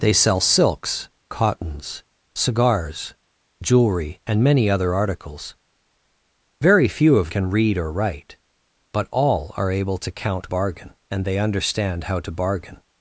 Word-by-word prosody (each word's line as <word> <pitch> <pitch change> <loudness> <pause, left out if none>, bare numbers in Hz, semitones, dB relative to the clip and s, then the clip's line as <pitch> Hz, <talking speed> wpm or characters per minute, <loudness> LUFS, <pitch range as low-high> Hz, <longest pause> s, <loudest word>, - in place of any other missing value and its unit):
They 105 -1 +4
sell 95 - +5
silks, 95 - +3 0.2
cottons, 75 -3 -4 0.3
cigars, 115 -10 0 0.5
jewelry, 95 -10 +2
and 110 0 +1
many 135 -5 +4
other 95 -3 +1
articles. 90 -6 -4 1.1
Very 195 +8 +6
few 155 -2 +4
of - - -1
can 95 -2 -3
read 105 0 +2
or 80 -3 -4
write, 95 -5 -5 0.6
but - - -2
all - - 0
are 95 0 -1
able 95 0 -2
to 90 - -7
count 95 0 -6
bargain, 90 0 -5
and 95 -1 -4
they 95 0 -2
understand 100 -4 -1
how 95 +1 -3
to 85 - -9
bargain. 90 +1 -5
95 Hz, 140 wpm, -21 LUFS, 90-110 Hz, 1.1 s, Very